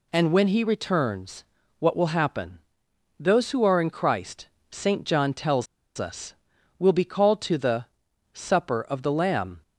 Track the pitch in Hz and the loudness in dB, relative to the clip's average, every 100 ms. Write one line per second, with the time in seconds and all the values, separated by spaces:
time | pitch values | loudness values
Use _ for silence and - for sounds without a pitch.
0 | _ 170 165 180 202 214 220 214 - 180 | _ 0 4 4 4 2 0 -2 0 0
1 | 123 98 92 - _ _ _ _ - - | 0 -4 -10 -18 _ _ _ _ 0 2
2 | 170 165 151 - 87 92 _ _ _ _ | 0 0 -2 -2 -10 -14 _ _ _ _
3 | _ _ 147 226 247 269 208 180 165 - | _ _ 2 2 2 0 2 2 0 0
4 | 156 107 90 - - _ _ - 202 202 | -2 -2 -6 -18 -20 _ _ -4 -2 -2
5 | - 156 139 131 160 135 117 _ _ - | 0 0 0 -2 -2 -2 -2 _ _ -10
6 | 87 - - _ _ _ _ _ 185 175 | -8 -10 -16 _ _ _ _ _ 2 2
7 | 180 - 202 214 - 156 127 117 120 _ | -2 2 2 2 -2 -2 0 -2 -6 _
8 | _ _ _ - - 185 - 117 - 135 | _ _ _ -18 0 0 2 -4 -2 -4
9 | 139 147 185 135 92 85 _ | -2 0 0 -2 -4 -10 _